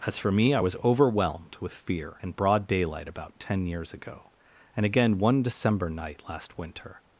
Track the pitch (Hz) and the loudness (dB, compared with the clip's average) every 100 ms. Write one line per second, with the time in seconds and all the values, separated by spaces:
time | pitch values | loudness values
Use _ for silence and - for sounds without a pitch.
0 | - - 104 98 120 135 92 90 120 123 | -6 -2 0 2 4 2 0 0 0 4
1 | 135 104 87 78 87 - 92 - - 87 | 4 4 0 -4 -14 -12 -12 -10 -4 -4
2 | 76 - 92 - 98 107 98 95 85 78 | -6 -10 -12 0 2 2 2 0 0 -4
3 | 80 85 - _ - 98 90 85 82 78 | -10 -12 -14 _ -4 -2 -2 -6 -10 -12
4 | - - - _ _ - - - 104 120 | -16 -16 -20 _ _ -20 -12 -2 0 2
5 | 120 95 107 135 123 - 117 104 87 80 | 2 6 6 6 2 0 2 2 0 -4
6 | 80 76 - 80 - - 82 - - - | -8 -12 -12 -12 -10 -10 -12 -12 -18 -20
7 | _ | _